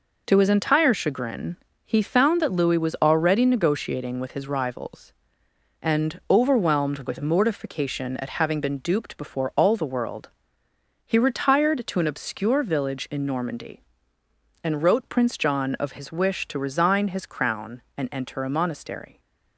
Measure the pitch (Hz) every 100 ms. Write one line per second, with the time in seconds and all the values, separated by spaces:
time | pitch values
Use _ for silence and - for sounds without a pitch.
0 | _ _ - 196 196 208 - 302 311 226
1 | 156 135 120 67 165 175 _ _ _ 220
2 | 208 247 277 339 320 180 170 170 160 -
3 | 151 160 170 208 254 247 170 147 - 131
4 | 123 127 131 139 139 139 127 - - -
5 | - _ _ _ _ _ _ _ 160 151
6 | 156 156 _ 208 247 262 170 147 143 143
7 | 131 131 147 170 220 202 - - 139 -
8 | 127 131 139 - 156 156 143 139 175 202
9 | - - 151 - 131 - 180 220 143 127
10 | 110 104 - _ _ _ _ _ _ _
11 | _ 226 254 247 - 277 302 277 - 185
12 | 160 143 - - 202 277 233 156 139 139
13 | - 143 139 131 123 120 - - _ _
14 | _ _ _ _ _ _ 165 147 165 247
15 | _ - 240 - 151 139 135 135 139 -
16 | 139 165 190 185 - 139 135 143 175 196
17 | 202 185 - - 123 110 107 120 _ -
18 | 131 135 127 - 131 147 175 147 - 101
19 | - - _ _ _